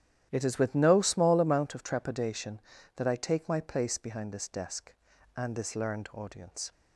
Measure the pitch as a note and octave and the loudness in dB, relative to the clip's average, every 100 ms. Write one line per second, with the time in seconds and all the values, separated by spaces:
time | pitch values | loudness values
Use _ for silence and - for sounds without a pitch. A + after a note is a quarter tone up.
0 | _ _ _ C3+ C3 - C3 C#3+ D3+ F#3+ | _ _ _ -2 0 2 2 6 8 8
1 | G3 - E3+ E3+ E3 C#3+ D3 - - B2+ | 6 4 6 6 4 2 0 -8 -4 -4
2 | - B2 A2+ G#2+ G#2+ G#2+ _ - - - | -4 -2 -4 -4 -8 -12 _ -20 -20 -4
3 | B2+ B2 - D#3+ - D#3+ D#3 C#3 A#2+ - | -2 -2 0 -2 0 -4 -2 -2 -2 -4
4 | A#2 A2 G#2+ G2+ - G2+ F2+ - - _ | -6 -8 -8 -8 -8 -8 -8 -10 -14 _
5 | _ _ _ - B2 A2+ G#2 A2 A2 G#2+ | _ _ _ -8 -6 -4 -6 -4 -2 -4
6 | G#2 A2 G#2 G2+ F2+ - - _ _ | -8 -12 -12 -12 -14 -12 -12 _ _